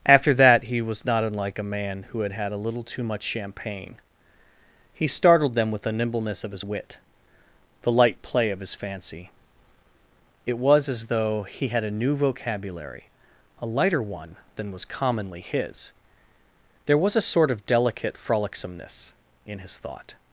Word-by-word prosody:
After 140 +1 +8
that 130 -2 +8
he 120 -1 -2
was 110 -1 -5
not 115 -3 +2
unlike 105 -2 -4
a - - -3
man 100 -2 -5
who 115 - -5
had 100 -1 -3
had 100 0 -5
a 105 - -5
little 115 +3 -5
too 120 +2 -7
much 110 -3 -5
champagne. 100 -2 -6 1.0
He 155 - -1
startled 155 -2 +6
them 115 -2 +1
with 105 -1 -6
the 110 - -2
nimbleness 110 -2 -2
of 110 - -7
his 100 0 -6
wit, 105 +1 -8 0.8
the 120 - +2
light 120 -1 +4
play 115 -4 +1
of 100 0 -6
his 95 - -2
fancy. 90 -3 -5 1.2
It 125 -1 -1
was 140 +3 +5
as 115 -3 -1
though 110 -2 -1
he 135 - -4
had 115 -1 -1
a 105 - -4
new 120 +7 0
vocabulary, 110 - -4 0.5
a 120 - -6
lighter 155 +5 +1
one 90 -5 -11 0.2
than 105 -2 -7
was 90 -1 -5
commonly 105 -9 -4
his. - - -3 0.9
There 145 0 +6
was 200 +7 +3
a 225 - +5
sort 160 -7 +5
of 105 -5 -5
delicate 120 -2 +1
frolicsomeness 105 -5 -3 0.3
in 105 -1 -11
his 95 0 -4
thought. - - -13
110 Hz, 170 wpm, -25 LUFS, 100-125 Hz, 1.2 s, After